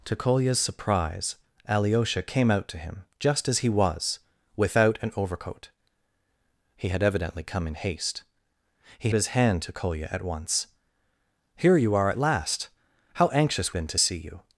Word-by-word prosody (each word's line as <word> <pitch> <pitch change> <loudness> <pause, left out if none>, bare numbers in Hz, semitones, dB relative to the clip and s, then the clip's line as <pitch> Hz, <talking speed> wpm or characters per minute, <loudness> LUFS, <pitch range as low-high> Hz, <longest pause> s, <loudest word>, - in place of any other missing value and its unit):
To - - -3
Kolya's 130 -1 +2
surprise, 95 -7 -1 0.3
Alyosha 105 0 +1
came 125 +5 +1
out 100 -2 0
to - - -9
him 85 +4 -13
just 145 +1 +1
as 125 -3 +3
he 120 - +1
was, 95 -6 +1 0.4
without 110 -1 +4
an 115 -2 -4
overcoat. 95 -4 -7 1.1
He 100 - -5
had 95 +2 -2
evidently 95 -6 0
come 85 0 -5
in 80 - -8
haste. 75 - -4 0.7
He 115 - -2
his 105 -2 +3
hand 120 - +2
to - - -7
Kolya 80 -4 -5
at 95 - -5
once. 85 -3 -1 0.9
"Here 180 +2 +6
you 115 -9 +3
are 100 -1 +3
at 95 - -4
last! - - 0 0.5
How 175 - +4
anxious 145 - +1
been 85 -4 -5
to - - -4
see 90 - +5
you!" 75 -1 -15
100 Hz, 160 wpm, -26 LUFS, 90-115 Hz, 1.1 s, Here